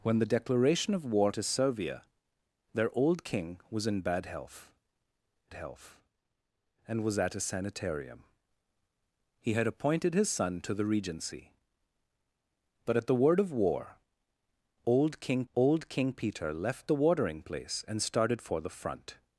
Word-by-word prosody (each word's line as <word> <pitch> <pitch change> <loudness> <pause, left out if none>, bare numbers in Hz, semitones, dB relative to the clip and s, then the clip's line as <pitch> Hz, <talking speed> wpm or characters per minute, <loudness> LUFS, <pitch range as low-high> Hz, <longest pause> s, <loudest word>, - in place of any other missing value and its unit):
When 115 0 +3
the 115 +1 +3
declaration 135 - +3
of 175 -7 -4
war 105 -3 +4
to 110 - -5
Servia, 130 -1 0 0.7
their 110 0 +1
old 165 +7 +3
king 90 0 -5
was 110 0 -3
in 100 -3 0
bad 90 +1 -2
health 85 -2 -12 0.8
health - - -14 0.9
and 115 -1 -2
was 105 -2 +1
at 90 +2 -1
a - - -6
sanitarium. 100 +1 -5 1.1
He 115 - -1
had 115 +1 +2
appointed 165 - 0
his 210 +1 +4
son 90 - 0
to 105 - -3
the 105 +1 -1
regency. 100 -6 -3 1.3
But 115 - +1
at 115 - +1
the 135 - +4
word 145 +8 +6
of 200 -5 +2
war, 115 -6 0 0.9
old 140 +5 +3
King 130 -1 -1
old 145 +6 +4
King 130 -2 0
Peter 105 -10 -4
left 90 +11 -4
the 155 -3 +2
watering 145 - +3
place - - -6
and 105 0 -2
started 115 +1 +1
for - - -3
the - - -9
front. - - -9
115 Hz, 150 wpm, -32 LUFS, 100-135 Hz, 1.3 s, word